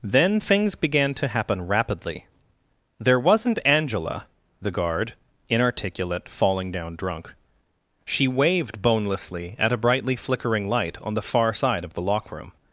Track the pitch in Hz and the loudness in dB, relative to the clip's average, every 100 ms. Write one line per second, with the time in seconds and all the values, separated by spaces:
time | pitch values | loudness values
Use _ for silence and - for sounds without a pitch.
0 | 101 127 180 214 - 202 208 - 151 147 | 2 4 4 2 2 2 2 0 0 2
1 | 139 135 131 113 - 95 90 101 - 85 | 0 -2 -2 -2 -2 -2 0 0 0 -4
2 | - 78 _ _ _ _ _ _ _ _ | -6 -10 _ _ _ _ _ _ _ _
3 | 117 127 139 214 247 220 143 147 156 107 | 4 6 6 4 4 2 2 2 2 -2
4 | 80 - - _ _ _ 104 90 85 82 | -2 -6 -10 _ _ _ -4 -2 -2 -2
5 | 113 - _ _ _ 117 123 - 98 - | -4 -8 _ _ _ 0 0 -2 -8 -6
6 | 90 87 - - 101 95 92 90 85 82 | -4 -4 -8 0 0 0 -4 -6 -8 -6
7 | 92 80 - - _ _ _ _ _ _ | -6 -6 -12 -20 _ _ _ _ _ _
8 | - - 135 127 151 185 123 104 117 110 | -8 0 0 2 2 2 -4 0 2 2
9 | 104 98 - 87 87 - 113 120 120 131 | 0 -2 -4 -8 -8 -2 0 2 2 2
10 | 127 127 - 127 120 110 101 117 85 - | 0 -4 -2 -2 0 -2 0 -2 -2 -6
11 | - 107 - 120 113 - 131 98 85 87 | -4 -4 0 2 2 0 0 -2 -4 -4
12 | 90 104 - 78 101 _ _ | -2 -2 -4 -14 -14 _ _